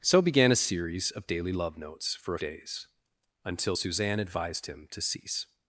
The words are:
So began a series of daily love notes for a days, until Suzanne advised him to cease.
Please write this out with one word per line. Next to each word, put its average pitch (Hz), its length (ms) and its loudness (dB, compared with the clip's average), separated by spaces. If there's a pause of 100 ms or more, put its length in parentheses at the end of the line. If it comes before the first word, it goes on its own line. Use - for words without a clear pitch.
So - 160 8
began 139 320 8
a 123 40 8
series 87 560 -2
of - 160 -10
daily 90 260 0
love 85 240 -2
notes 78 380 -8
for - 180 -6
a 85 60 -4
days, - 480 -10 (580)
until 90 320 -2
Suzanne 101 460 -2
advised 87 460 -6
him 76 260 -14
to - 80 -12
cease. - 460 -8 (220)